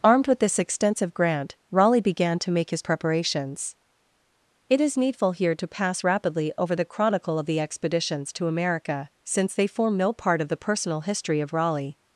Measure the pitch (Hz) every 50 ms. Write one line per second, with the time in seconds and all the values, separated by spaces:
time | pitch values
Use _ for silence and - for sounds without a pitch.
0 | - 214 233 262 269 269 254 - 220 202 - - 180 - - - 214 208 214 -
1 | 202 175 - - 175 170 160 143 139 - - _ _ _ 185 190 196 220 247 240
2 | 196 202 170 - 175 170 170 175 - 185 175 170 165 - 170 160 - - 165 156
3 | - 160 160 165 170 - - 156 139 135 139 - - - - _ _ _ _ _
4 | _ _ _ _ _ _ _ _ _ _ _ _ _ _ 262 269 302 294 - 262
5 | 254 269 254 - 208 185 180 170 190 170 165 - 190 - - - 202 185 185 -
6 | - 180 185 208 - 175 156 165 156 156 - - 180 170 180 175 170 _ - -
7 | 214 226 196 180 - - 160 160 147 160 156 156 151 151 - - - 160 165 170
8 | 160 - 165 143 139 - - - 175 165 160 165 175 180 170 165 _ - 147 139
9 | 143 - _ _ _ - - 202 190 190 - - 196 202 - - 226 220 208 185
10 | 185 208 233 - - 190 170 156 170 180 170 - - - 208 - - 185 160 156
11 | 156 202 208 - - - 156 151 147 143 165 160 165 170 156 147 139 139 143 _
12 | _ _ _